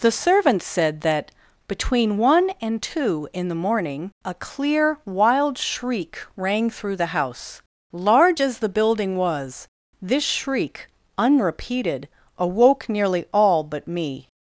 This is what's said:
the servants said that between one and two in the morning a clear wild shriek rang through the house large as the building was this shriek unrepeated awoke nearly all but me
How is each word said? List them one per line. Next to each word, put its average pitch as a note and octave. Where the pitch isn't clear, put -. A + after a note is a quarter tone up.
the A#3
servants E4+
said D#3
that D#3
between G#3+
one D#4
and A3+
two F3+
in F3+
the E3
morning F3+
a F#3
clear D4+
wild B3
shriek -
rang G#3
through G3
the E3+
house C#3
large B3+
as C4+
the G#3+
building G#3+
was D3+
this A#3+
shriek -
unrepeated G#3
awoke A#3
nearly G3
all G3+
but D3+
me D3+